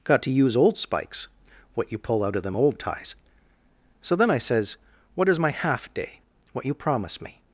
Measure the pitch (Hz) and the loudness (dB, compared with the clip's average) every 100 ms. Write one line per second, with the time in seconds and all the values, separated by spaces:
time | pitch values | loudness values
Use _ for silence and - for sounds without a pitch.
0 | - 143 - 135 135 113 185 - - 80 | 2 0 2 2 4 6 4 2 -4 -4
1 | - - - _ - - _ - - 110 | -4 -10 -12 _ -20 -20 _ -6 -6 -6
2 | - 113 101 98 92 95 139 - - - | -2 -2 0 -2 -4 2 2 2 -8 -6
3 | - - _ _ _ _ _ _ _ _ | -8 -10 _ _ _ _ _ _ _ _
4 | - 180 233 139 - 117 101 - _ _ | -4 2 2 2 2 0 0 -6 _ _
5 | _ - 190 165 156 - 170 120 - - | _ 0 2 4 0 0 -2 -2 -4 -8
6 | 87 - _ _ _ 123 131 143 - 127 | -8 -12 _ _ _ -6 -6 -4 0 -2
7 | 87 - - - _ | -2 -8 -12 -18 _